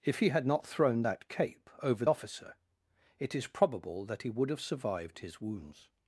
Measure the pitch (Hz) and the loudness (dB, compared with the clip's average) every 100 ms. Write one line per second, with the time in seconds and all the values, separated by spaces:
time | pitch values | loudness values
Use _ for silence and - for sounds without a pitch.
0 | - - 202 151 131 147 - - 143 117 | 0 4 4 4 2 0 0 4 4 6
1 | 117 95 - - - - - - 139 107 | 2 -2 -8 -2 -2 -2 -20 -4 0 2
2 | 127 151 107 - - - _ _ _ _ | 4 2 -2 -14 -16 -20 _ _ _ _
3 | _ _ 139 143 - - 190 104 85 87 | _ _ -4 -4 -6 2 2 2 -8 -8
4 | 101 107 127 110 135 151 - 143 117 92 | -8 -6 -6 -2 -2 -2 -6 -4 -2 -4
5 | 82 - 90 - 107 104 73 73 - _ | -6 -12 -14 -10 -8 -8 -12 -18 -20 _